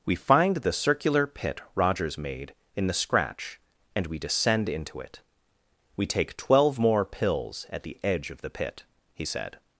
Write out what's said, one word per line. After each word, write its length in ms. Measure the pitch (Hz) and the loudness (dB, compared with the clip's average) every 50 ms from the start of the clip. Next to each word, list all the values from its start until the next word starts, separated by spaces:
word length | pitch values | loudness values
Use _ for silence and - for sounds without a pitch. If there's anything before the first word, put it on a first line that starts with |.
| _ | _
"We 100 | - 92 | 0 0
find 420 | - - - 135 151 175 196 190 | 0 6 6 6 6 6 2 0
the 160 | 165 - 90 - | 0 0 0 -2
circular 540 | - - 147 147 143 - 156 143 143 143 | 2 2 2 0 2 0 2 2 2 0
pit 340 | 139 _ - - 78 - - - - _ | 0 _ -6 -4 -4 -4 -6 -14 -6 _
Rogers 440 | 95 90 92 92 - 85 76 - | 2 2 2 2 0 -2 -4 -4
made 360 | - 73 71 67 65 69 - - _ _ _ _ | -6 -8 -8 -8 -8 -10 -14 -16 _ _ _ _
in 120 | 101 98 | -2 -2
the 60 | 92 | 0
scratch 640 | 90 - - - - 107 78 - - - - - - _ _ _ _ _ _ _ _ | 0 -2 -2 2 2 0 0 0 -6 -12 -14 -14 -14 _ _ _ _ _ _ _ _
and 120 | 107 92 | -4 -4
we 120 | 80 82 76 | -2 -6 -6
descend 500 | - 73 - - - 120 110 110 107 - | -4 -4 -2 0 2 2 2 2 0 -2
into 320 | 73 80 76 - - 65 | -4 -4 -6 -8 -10 -12
it. 200 | 64 - - - _ _ _ _ _ _ _ _ _ _ _ _ _ _ _ | -12 -12 -16 -20 _ _ _ _ _ _ _ _ _ _ _ _ _ _ _
We 80 | - 101 | -4 -2
take 320 | - - 104 82 - - | 0 2 0 0 0 -4
twelve 420 | - - - 131 135 147 151 135 | -16 2 4 6 6 6 4 2
more 280 | 123 117 113 110 104 98 | 2 2 4 4 4 0
pills 600 | - - - - 101 82 69 60 53 - - - - | -2 -4 -2 0 0 0 0 -4 -6 -10 -12 -12 -8
at 140 | - 78 - | -10 -8 -8
the 140 | 82 - - - | -10 -12 -4 -2
edge 260 | 101 95 80 73 - | -2 -2 -2 -4 -8
of 120 | 69 - | -12 -10
the 80 | - 67 | -10 -10
pit," 340 | _ - 78 - - - - _ _ _ _ _ _ | _ -4 -6 -6 -6 -12 -20 _ _ _ _ _ _
he 100 | - 78 | -10 -8
said. 340 | - - 58 50 50 - - _ _ _ | -6 -6 -6 -6 -8 -12 -18 _ _ _